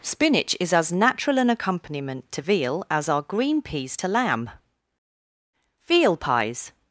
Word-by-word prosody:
Spinach 300 -5 +2
is 180 0 -2
as 165 -1 +3
natural 255 +8 +2
an 250 -2 +4
accompaniment 145 - -5
to 155 - -6
veal 170 -6 -1
as 155 0 -1
are 145 0 +1
green 260 - -1
peas 135 - -7
to 185 - -4
lamb. 195 - 0 1.4
VEAL 335 - +5
PIES. 120 -4 -2
175 Hz, 140 wpm, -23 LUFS, 145-240 Hz, 1.4 s, VEAL